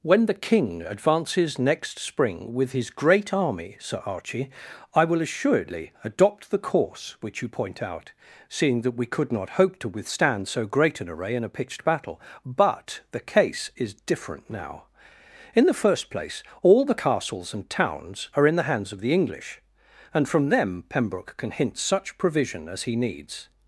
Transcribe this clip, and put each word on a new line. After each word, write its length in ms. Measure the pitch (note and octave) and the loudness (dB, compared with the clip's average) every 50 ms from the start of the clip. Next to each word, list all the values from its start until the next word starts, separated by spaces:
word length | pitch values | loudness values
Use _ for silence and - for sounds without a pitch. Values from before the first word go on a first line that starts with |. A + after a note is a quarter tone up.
| - | 6
"When 220 | D#3 F#3 G#3+ A#3 | 6 6 6 6
the 160 | G#3+ - - | 2 0 -2
king 400 | - - A3+ G#3+ D3 G2 E2+ E2 | 2 4 4 4 4 2 -2 -8
advances 760 | E2 E2 G#2+ G2+ - D#3 D#3 E3 D#3+ - - F#3 E3+ D3+ - - | -8 -8 -10 0 2 2 2 2 0 0 0 0 0 0 0 0
next 400 | B2+ C3+ D#3+ E3 - - - - | 2 2 2 0 -2 -12 -12 -10
spring 560 | - - - - C#3 A2 F2 E2+ F#2 A2 A#2+ | -12 -6 0 0 0 0 0 -6 -10 -6 -2
with 160 | B2+ C3 B2+ | 0 0 0
his 180 | C3 C3 A2+ - | 0 -4 -4 -4
great 420 | - - C#3 D#3 F#3 G#3 G3+ - | -6 0 4 6 6 4 4 0
army, 460 | F#3+ G3 F#3 D3+ G#2 E2+ E2+ F#2+ G#2 - | 0 0 2 0 0 -2 -6 -12 -14 -14
Sir 220 | - - - G2+ - | -10 -8 -8 -6 -4
Archie, 460 | G#2 F#2+ F2 - - - A2+ C3 B2+ - - - - - - - _ - | -6 -6 -6 -8 -6 -6 -6 -6 -6 -10 -20 -18 -18 -18 -20 -20 _ 2
I 100 | D#3+ D#3+ | 2 4
will 160 | E3 E3+ E3 | 4 2 0
assuredly 720 | E3 - - - - C#4 A#3 A#2 E2+ - E2+ E2 E2 - _ _ - | 0 -2 -4 0 2 2 2 2 0 -2 -8 -10 -10 -12 _ _ -10
adopt 460 | A2+ - - F3+ G#3 G3+ _ - _ | -10 4 6 6 6 6 _ -6 _
the 80 | - | -4
course 600 | F#3+ - - - F3 A2+ - - - - - - _ | -4 -2 0 2 2 2 2 -4 -14 -16 -16 -14 _
which 220 | - G#2+ - - B2+ | -12 -10 -8 -8 -10
you 60 | |
point 360 | A2+ - - A2 F#2 E2+ - A2 | -8 -6 -6 -6 -6 -6 -8 -8
out, 300 | F#2+ F2 D#2 - - _ _ _ - - - - | -8 -8 -10 -12 -18 _ _ _ -20 -20 -20 -20
seeing 360 | _ - - E3 C#3+ B2 A#2+ A2+ | _ -2 2 2 2 2 2 0
that 120 | B2+ A#2 | -2 -2
we 100 | B2 B2 | -2 -6
could 280 | - - - D3 - B2 | -4 -2 -2 -2 -2 -2
not 260 | G#2 F#2 - - - | -4 -4 -2 4 4
hope 160 | F#3+ F#3+ F#3+ _ | 4 4 4 _
to 100 | - A2 | -8 -8
withstand 580 | F2 G#2+ F#2+ - - - E3+ D3 A#2 G2 F#2+ | -6 -8 -8 -8 0 2 2 2 2 0 -4
so 180 | - - B2+ A2 | -4 -4 -6 -4
great 360 | G2 - C3+ D#3 D#3+ - - | -2 2 2 2 2 0 -4
an 80 | G2 E2+ | -10 -8
array 260 | D#2+ D#2 F2+ G#2 B2 | -8 -8 -6 -4 -2
in 80 | B2 A2+ | -4 -4
a 60 | G2+ | -6
pitched 340 | - - B2+ - - - - | -6 -8 -8 -8 -10 -2 0
battle; 380 | D#3+ D#3+ D3 - G2+ D#2+ _ - - - - _ | 0 0 0 -4 -10 -12 _ -16 -20 -20 -16 _
but 560 | B2+ B2 - G3+ F3+ - - _ - - - _ _ | -8 2 2 2 2 2 -4 _ -16 -16 -16 _ _
the 80 | - A2 | -10 -10
case 520 | - - - G#3+ F3 G2+ - - - - _ | -10 2 2 2 2 2 -2 -8 -12 -12 _
is 180 | - B2+ G#2 G2+ | -6 -6 -6 -6
different 560 | _ _ - E3+ - - - D#2+ C#2+ _ - | _ _ -4 -4 -4 -4 -12 -12 -12 _ -12
now. 360 | A2 G2 D#2+ C#2+ D2 D#2 - _ _ _ - - - _ - - - - - - _ | -12 -10 -10 -12 -14 -16 -18 _ _ _ -20 -20 -20 _ -20 -20 -20 -20 -20 0 _
In 120 | A3+ C4+ | 4 4
the 160 | F#4 - - | 4 2 2
first 280 | - G#3 E3+ - - _ | 2 2 2 2 -4 _
place 340 | - F2 D2+ D#2 - - - - - - | -8 -8 -8 -8 -10 -14 -14 -18 -14 4
all 240 | - F3+ G3+ B3 C#4 | 8 8 8 8 6
the 100 | C#4+ A3+ | 2 -2
castles 640 | - - C#3+ A#2+ F#2+ - - A2+ F#2 F2 - - | 0 2 0 0 0 -2 -6 -8 -8 -10 -8 -10
and 120 | G#2 F#2 | -10 -8
towns 640 | _ - - F3+ G#2+ D#2 C#2+ D2 E2+ G2 - - - - | _ -2 0 0 0 -2 -8 -12 -14 -12 -12 -14 -4 0
are 140 | C#3+ D3 D3+ | 2 2 2
in 80 | E3 | 2
the 120 | F3 C#3+ C3+ | 2 0 0
hands 240 | C#3+ A2 G2+ - | -2 -2 -4 -6
of 80 | G#2+ G2 | -10 -4
the 140 | G#2 B2 D#3+ | -2 0 2
English, 460 | F#3+ E3+ A2 D#2 - - - - - _ _ _ _ _ _ _ - - - | 2 2 0 -4 -10 -12 -16 -18 -18 _ _ _ _ _ _ _ -20 -20 -2
and 160 | - D#3+ C#3+ - | 0 0 0 2
from 200 | - D#3+ C#3 C#3+ | 2 2 2 4
them 340 | G#3+ C4 D3+ F#2+ F2+ F2 - _ | 2 2 2 0 -4 -8 -10 _
Pembroke 480 | - C#3+ A#2+ G2+ F#2 F#2 - - - | -2 0 0 0 -4 -8 -12 -14 -12
can 160 | - - G#2+ | -8 -8 -8
hint 260 | - - D3 A2 - - | -2 -2 -2 -2 -2 -6
such 400 | - - F#3+ G3 - - - - | -2 0 0 0 -2 -8 -6 -2
provision 500 | - F3+ D3+ D#3 C3 - - F2+ D#2 D#2+ | -2 0 2 0 0 0 -4 -12 -10 -10
as 140 | F#2 - | -10 -8
he 140 | - A#2 A#2 | -6 -4 -2
needs. 520 | A#2 B2 A2+ D2+ C#2+ D2 - - - - _ _ _ _ | -2 -2 -2 -4 -10 -14 -16 -16 -16 -16 _ _ _ _